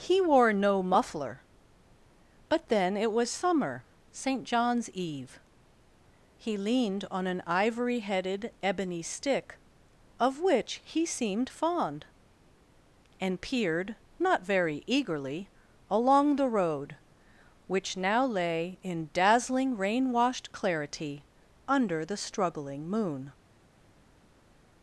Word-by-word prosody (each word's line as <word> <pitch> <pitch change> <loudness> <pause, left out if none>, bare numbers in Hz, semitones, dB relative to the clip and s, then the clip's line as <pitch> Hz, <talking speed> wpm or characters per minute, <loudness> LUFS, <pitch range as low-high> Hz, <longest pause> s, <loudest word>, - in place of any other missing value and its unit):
He 365 +2 +3
wore 270 -11 +7
no 200 -1 +3
muffler, 185 +6 0 1.1
but 315 +1 0
then 200 -4 +2
it 225 +2 +1
was 235 +2 +1
summer, 350 +3 0 0.3
Saint 265 -3 -3
John's 235 0 +1
Eve, 150 -8 -8 1.0
He 220 -3 -5
leaned 205 -2 0
on 185 -1 -3
an 180 0 -3
ivory 235 +8 +1
headed 195 +1 -3
ebony 185 -3 -2
stick 265 - -3 0.6
of 260 +4 +2
which 380 +2 +1
he 320 +1 -1
seemed 245 - -2
fond, 310 - -2 1.1
and 185 -1 -2
peered, 210 - -1 0.2
not 350 0 +3
very 180 -6 0
eagerly, 170 - -2 0.4
along 275 +7 +5
the 275 -1 +2
road, 155 - -1 0.7
which 190 +2 -2
now 200 +7 +3
lay 180 -5 -2
in 165 -5 -7
dazzling 245 +7 +4
rain 235 +7 +1
washed 245 +1 +1
clarity 150 -5 -4 0.4
under 230 - +1
the 205 +4 -6
struggling 155 -7 -4
moon. 155 -11 -3
200 Hz, 110 wpm, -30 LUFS, 180-245 Hz, 1.1 s, wore